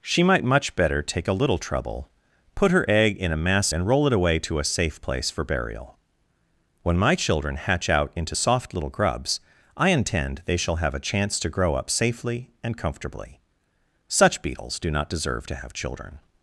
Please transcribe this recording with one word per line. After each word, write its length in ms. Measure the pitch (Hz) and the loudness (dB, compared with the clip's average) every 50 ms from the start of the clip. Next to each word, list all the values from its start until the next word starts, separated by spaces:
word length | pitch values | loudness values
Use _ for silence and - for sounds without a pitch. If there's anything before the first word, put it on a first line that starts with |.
She 220 | - - - 170 175 | -6 0 2 4 6
might 200 | 185 190 156 - | 6 4 4 4
much 320 | 123 131 143 - - - | 2 2 2 0 0 0
better 260 | - 87 76 69 73 | 2 2 2 2 0
take 260 | 73 - - 90 87 | -2 -2 -4 -2 0
a 60 | - 95 | 0 0
little 260 | 95 135 139 101 - | 2 2 2 2 0
trouble, 500 | - - 73 65 58 57 55 62 65 _ _ _ _ _ _ _ _ _ _ | -2 -4 -4 -4 -4 -4 -8 -8 -10 _ _ _ _ _ _ _ _ _ _
put 160 | - 202 190 | 2 4 4
her 140 | 175 185 - - | 4 4 4 4
egg 280 | 104 107 110 107 101 | 4 4 4 4 2
in 140 | - 95 85 | 0 -2 0
a 60 | 80 | 0
mass 340 | 78 80 90 95 98 98 - 78 | 2 2 2 2 2 2 0 0
and 120 | 82 90 | 0 2
roll 220 | 104 131 143 147 | 2 2 4 4
it 60 | 143 123 | 4 4
away 260 | 98 90 85 82 80 | 4 4 4 2 2
to 200 | - - 82 73 | 0 -2 -2 -2
a 40 | 73 | -2
safe 380 | - - - 87 78 - - | -2 0 0 0 -2 -2 -6
place 280 | - - 65 65 - - | -6 -6 -4 -4 -4 -4
for 140 | - - 78 | -4 -4 -4
burial. 540 | 73 78 62 58 55 55 53 - - - _ _ _ _ _ _ _ _ _ _ _ _ _ _ _ _ _ _ | -2 -2 -2 -2 -6 -8 -12 -12 -16 -20 _ _ _ _ _ _ _ _ _ _ _ _ _ _ _ _ _ _
When 140 | - 85 | 0 2
my 180 | 87 101 131 185 | 4 4 2 2
children 420 | - - - 95 76 71 73 71 | 2 2 0 0 0 0 -4 -6
hatch 320 | 71 - - 92 85 - - | -4 -2 -2 -2 -2 2 2
out 220 | 82 73 73 - _ | 2 2 2 0 _
into 200 | 85 82 - 78 | -6 -6 -4 -4
soft 400 | - - 120 123 127 - - - | -2 2 2 2 0 -2 -4 -6
little 180 | 87 76 69 | -6 -6 -4
Grubs, 500 | - - 104 87 60 58 67 - - - _ _ _ _ _ _ _ | -2 0 0 0 0 -2 -4 -6 -6 -6 _ _ _ _ _ _ _
I 140 | - 156 190 | 0 2 2
intend 540 | 185 143 98 - - 85 67 67 67 69 - | 4 2 2 0 0 0 -2 -2 -4 -6 -2
they 120 | - 87 | -2 0
shall 200 | 85 - - 82 | 0 0 -2 -2
have 180 | 80 85 73 67 | 0 0 -2 -2
a 40 | 69 | -4
chance 400 | - - - 101 101 101 - - | -6 -2 0 0 0 0 -2 -4
to 80 | - 85 | -4 -4
grow 260 | - 98 92 85 71 | 0 0 0 2 0
up 140 | 65 - - | 0 -2 -2
safely 640 | - - 117 120 117 - - 120 120 120 127 _ _ _ - | -2 0 0 0 0 -2 -6 -6 -6 -6 -10 _ _ _ -6
and 140 | 117 117 | -6 -6
comfortably. 600 | - - 82 73 - - - - - 50 - - _ _ _ _ _ _ _ _ _ _ _ _ _ _ | -4 -4 -6 -6 -4 -10 -10 -10 -10 -14 -14 -18 _ _ _ _ _ _ _ _ _ _ _ _ _ _
Such 360 | _ - - 196 185 - - - | _ 4 4 4 4 4 0 -6
Beetles 360 | 73 - - - 60 - - | -8 -8 -8 -10 -10 -8 -4
do 120 | - 85 | -2 0
not 180 | 73 73 76 - | 0 0 -2 -2
deserve 380 | - 78 - 71 60 57 - | -4 -4 -2 -2 -4 -4 -6
to 80 | - - | -8 -10
have 180 | - - - - | -10 -10 -12 -10
children." 460 | - - 64 64 - 57 - 73 76 _ _ _ _ | -8 -6 -6 -8 -8 -12 -14 -16 -20 _ _ _ _